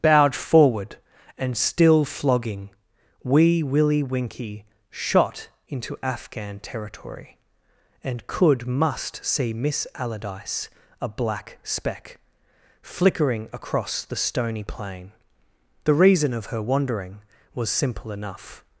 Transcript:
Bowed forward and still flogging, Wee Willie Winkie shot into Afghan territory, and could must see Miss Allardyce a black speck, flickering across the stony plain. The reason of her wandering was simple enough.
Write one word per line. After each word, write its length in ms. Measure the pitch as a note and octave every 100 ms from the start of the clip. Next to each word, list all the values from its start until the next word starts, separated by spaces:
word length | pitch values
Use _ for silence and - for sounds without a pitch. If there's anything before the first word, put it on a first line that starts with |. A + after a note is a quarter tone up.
Bowed 340 | D#3 D3+ C#3+
forward 600 | - - D#3+ C#3+ A2 G2+ - _ _ - -
and 200 | B2+ A#2+
still 480 | - - E3 D#3
flogging, 640 | D3 - C#3 B2 A#2 G2 G2 _ _ _ _ _
Wee 380 | B2+ C#3+ E3 E3+
Willie 420 | C#3+ C#3+ D3+ D3+
Winkie 640 | C3+ B2+ B2 - A2+ G#2 - _ _
shot 600 | - - F3+ A2+ - - _ _
into 300 | C3 - C#3
Afghan 580 | C3 B2 - - G#2 G2+
territory, 800 | - A2+ G#2 - A2+ A2 - _ _ _ _ _ _ _
and 220 | C3+ A#2+ -
could 400 | - E3+ B2+ A#2
must 560 | B2+ D#3 - - -
see 300 | - - A#2+
Miss 340 | A2+ C#3+ D3 -
Allardyce 760 | - A#2+ A2 G#2 F#2+ - - - _ _ _
a 60 | A2+
black 500 | - A2+ G#2 - -
speck, 560 | - - - G2 - - _ _ _ _ _ _
flickering 680 | - - F3+ - C#3+ A2+ A2
across 520 | B2+ - C3+ G#2 -
the 100 | -
stony 480 | A#2 - C3+ A#2 A2
plain. 480 | G2+ - G2+ F#2 F#2 _ _ _ _ _ _ _
The 80 | -
reason 400 | D3 F#3+ F3+ D3
of 140 | A#2+ G#2
her 140 | A#2
wandering 600 | G#2+ C3+ C3+ A2 F#2 G#2 _ _ _
was 140 | - A2+
simple 420 | - C3+ A2+ A2+
enough. 520 | G2+ G#2 F2+ - - _ _